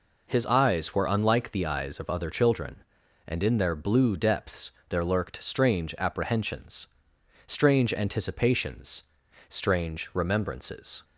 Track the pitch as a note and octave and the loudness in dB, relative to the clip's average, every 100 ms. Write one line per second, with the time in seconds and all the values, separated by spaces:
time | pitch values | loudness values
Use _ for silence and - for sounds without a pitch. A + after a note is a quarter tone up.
0 | _ _ _ B2 A2+ B2+ C3+ F2 D#2 G2 | _ _ _ -2 2 2 4 2 0 -2
1 | E2 G2+ G#2+ A#2+ - G2 E2 C#2+ C#2 - | 0 2 4 2 0 -4 -2 -2 -6 -8
2 | D#2+ F2 D#2+ - A#2+ A2+ C2+ - _ _ | -4 -4 -4 2 2 2 -6 -12 _ _
3 | _ _ - E2+ G2+ A#2 F2+ D2+ F#2 A#2 | _ _ -8 -2 2 2 2 0 2 4
4 | B2+ F2+ G#2+ G#2 - - - _ _ F2 | 4 2 0 0 -4 -12 -12 _ _ -2
5 | E2+ F#2 F2 - - - C3 F#2+ E2 - | 2 0 -2 -8 -6 2 2 2 -4 -4
6 | F#2 - D#2+ A2+ G#2+ - - - - _ | -4 -2 -2 -2 -2 -8 -10 -12 -14 _
7 | _ _ _ _ - - D3 C#3 A#2+ - | _ _ _ _ -10 4 6 6 4 0
8 | G2+ - - - A#2+ B2 D#2 B1+ - - | -2 -2 -4 0 2 2 -2 -8 -8 -10
9 | _ _ _ - - - - F2+ E2 D#2+ | _ _ _ -20 -10 -4 0 2 0 -6
10 | - F2+ F2 G#2+ E2+ B1+ - - - - | -4 -2 0 0 -2 -6 -8 -8 -8 -8
11 | - | -10